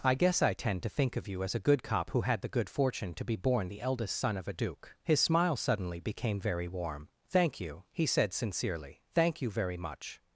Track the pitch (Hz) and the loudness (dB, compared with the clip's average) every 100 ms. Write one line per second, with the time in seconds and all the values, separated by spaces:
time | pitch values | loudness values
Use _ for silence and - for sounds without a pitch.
0 | 135 131 180 - 135 95 120 92 107 - | 2 4 2 4 2 2 -2 -2 -2 0
1 | 135 120 104 92 95 110 143 143 - 101 | 0 -2 -6 -4 -2 0 2 2 2 -2
2 | 85 127 104 113 104 123 104 - 135 - | 0 0 0 -2 0 -2 -2 0 0 0
3 | 95 82 98 110 131 123 92 101 127 127 | -6 -4 -4 0 2 2 0 -4 -4 -2
4 | 107 - 120 101 92 92 107 - - - | -2 -2 -2 -2 -4 -4 -4 -4 -16 -10
5 | - 151 - 165 180 135 - 104 90 85 | 2 2 4 4 2 0 0 0 0 -4
6 | 82 - 117 101 101 87 87 90 82 73 | -4 -2 0 0 0 0 -2 -2 -4 -4
7 | 76 _ _ 180 175 - 85 78 - - | -10 _ _ 2 2 0 -8 -8 -10 -2
8 | 123 - 104 - 110 - 110 82 98 - | 2 2 0 0 -2 -2 -2 -2 -6 -16
9 | _ - 165 - 120 101 92 90 85 - | _ 2 2 2 -2 0 -2 -2 -6 -8
10 | - - _ | -12 -14 _